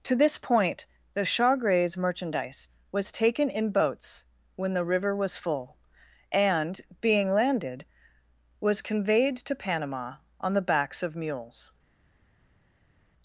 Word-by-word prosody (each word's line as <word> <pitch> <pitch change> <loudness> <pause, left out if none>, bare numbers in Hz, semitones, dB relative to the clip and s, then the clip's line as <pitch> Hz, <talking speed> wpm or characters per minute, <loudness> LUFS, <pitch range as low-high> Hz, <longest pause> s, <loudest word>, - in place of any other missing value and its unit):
To 255 - +3
this 295 +4 +5
point 220 -8 +1 0.3
the 200 - 0
Chagres 205 -7 +3
merchandise 180 -7 -3 0.2
was 200 +1 +2
taken 235 +6 +2
in 220 -1 -2
boats, - - 0 0.3
when 190 0 -3
the 180 -1 0
river 185 +3 0
was 195 -2 +1
full, 145 -9 -4 0.5
and, 190 -3 +2 0.2
being 205 -4 +3
landed, 215 - 0 0.8
was 210 0 +3
conveyed 215 +5 +2
to 275 +3 -3
Panama 140 - -5 0.2
on 185 0 -2
the 200 - +3
backs 145 -3 +1
of 170 -2 -4
mules. 140 -8 -6
195 Hz, 120 wpm, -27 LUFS, 170-220 Hz, 0.8 s, this